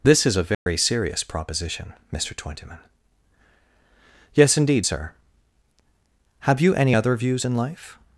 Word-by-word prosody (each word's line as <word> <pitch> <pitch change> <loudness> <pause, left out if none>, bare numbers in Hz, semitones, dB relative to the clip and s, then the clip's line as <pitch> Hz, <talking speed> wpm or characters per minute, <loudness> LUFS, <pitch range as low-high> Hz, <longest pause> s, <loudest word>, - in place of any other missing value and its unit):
"This 150 +3 +6
is 130 -7 +2
a 95 - 0
very 90 -2 -4
serious 115 +6 0
proposition, 80 +1 -7 0.2
Mister - - -5
Twentyman." - - -14 1.5
"Yes, 145 0 +6
indeed, 145 -8 +2
sir." - - -3 1.3
"Have 140 +1 +1
you 185 +2 +5
any 130 -7 +3
other 125 +3 +2
views 125 +2 -2
in 125 -1 -2
life?" 125 +9 -7
125 Hz, 130 wpm, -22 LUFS, 105-140 Hz, 1.5 s, This